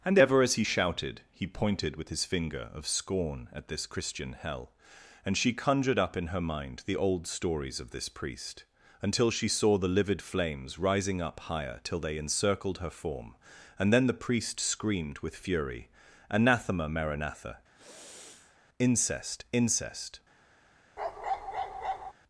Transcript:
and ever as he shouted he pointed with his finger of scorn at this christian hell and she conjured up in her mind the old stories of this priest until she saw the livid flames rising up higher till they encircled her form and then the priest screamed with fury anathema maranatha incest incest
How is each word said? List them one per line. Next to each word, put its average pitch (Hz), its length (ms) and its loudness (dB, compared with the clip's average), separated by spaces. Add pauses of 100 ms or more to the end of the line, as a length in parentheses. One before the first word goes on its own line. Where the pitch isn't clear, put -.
and 196 140 6
ever 135 240 10
as 123 140 4
he 110 100 2
shouted 82 580 0 (120)
he 95 140 -4
pointed 85 500 -2
with 78 120 -8
his - 160 -4
finger 71 480 -4
of 76 140 -10
scorn 76 640 -4
at - 160 -12
this - 180 -6
christian - 480 -8
hell 71 380 -8 (540)
and 98 120 0
she 123 160 2
conjured 135 460 2
up 92 160 0
in 87 120 -2
her 90 140 -2
mind 73 440 -6
the 98 100 -2
old 92 320 0
stories 71 540 -2
of 62 100 -12
this - 160 -8
priest - 560 -10 (380)
until 113 280 4
she 110 200 0
saw 104 280 4
the 92 120 2
livid 95 320 2
flames 76 580 -4
rising 95 420 2
up 80 200 -6
higher 71 420 -6
till 87 160 -4
they 78 180 -2
encircled 92 600 0
her 85 120 -6
form 64 460 -8 (420)
and 101 160 6
then 127 140 8
the 117 60 4
priest - 460 -2
screamed 87 600 -2
with - 160 -6
fury 69 540 -2 (400)
anathema 110 580 4
maranatha 76 680 -4 (1200)
incest 120 720 2
incest - 680 0 (2000)